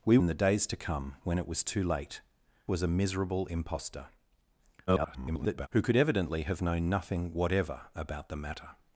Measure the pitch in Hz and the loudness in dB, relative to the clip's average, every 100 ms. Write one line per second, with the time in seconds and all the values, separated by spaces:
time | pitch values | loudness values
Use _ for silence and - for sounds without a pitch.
0 | - 123 87 80 98 104 - - - 76 | 8 6 6 4 4 4 0 -6 -4 -4
1 | 69 69 90 87 78 80 - 104 90 76 | -4 -6 -2 0 0 -6 -2 -2 0 0
2 | 71 - _ _ _ _ - 90 87 87 | -4 -14 _ _ _ _ -4 0 2 2
3 | 98 95 92 92 95 85 80 76 - - | 2 0 -2 -2 -2 -4 -4 -6 -6 -12
4 | - _ _ _ _ _ _ - - 92 | -14 _ _ _ _ _ _ -10 0 0
5 | 80 65 65 80 87 - 67 113 - 117 | 0 -6 -4 0 -2 -2 0 0 4 4
6 | 147 107 80 80 78 87 87 85 85 98 | 4 2 0 -2 -2 -2 0 2 2 0
7 | - 90 87 82 87 95 80 69 - - | 0 -4 -2 -2 2 2 0 -6 -12 -10
8 | 76 73 - 78 73 76 - - _ | -8 -8 -8 -8 -8 -10 -14 -20 _